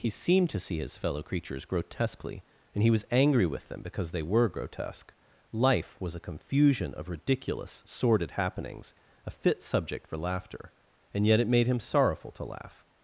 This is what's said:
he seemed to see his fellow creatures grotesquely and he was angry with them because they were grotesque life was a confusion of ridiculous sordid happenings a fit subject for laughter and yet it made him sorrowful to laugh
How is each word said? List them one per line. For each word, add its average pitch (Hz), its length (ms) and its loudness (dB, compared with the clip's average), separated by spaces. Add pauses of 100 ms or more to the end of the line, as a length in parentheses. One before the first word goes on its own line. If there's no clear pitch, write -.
he 117 80 0
seemed 180 400 2
to 98 100 -4
see 85 200 -4
his 67 180 -6
fellow 76 240 -2
creatures 73 420 -6
grotesquely - 800 -4 (300)
and 104 80 0
he 113 80 6
was 110 220 2
angry 131 340 6
with 69 220 -4
them 52 160 -10
because 90 260 -4
they 82 140 -2
were 107 260 2
grotesque - 640 -8 (380)
life 117 500 0
was 85 140 -4
a 85 40 -6
confusion 131 760 0
of 80 120 -8
ridiculous 85 760 -4
sordid 107 480 2
happenings 67 640 -6 (320)
a - 40 -6
fit - 320 0
subject - 460 -4
for - 80 -6
laughter 87 560 -6 (420)
and 104 120 2
yet 110 160 6
it 110 80 0
made 120 180 4
him 123 140 0
sorrowful 120 500 0
to - 140 -8
laugh - 400 -12 (180)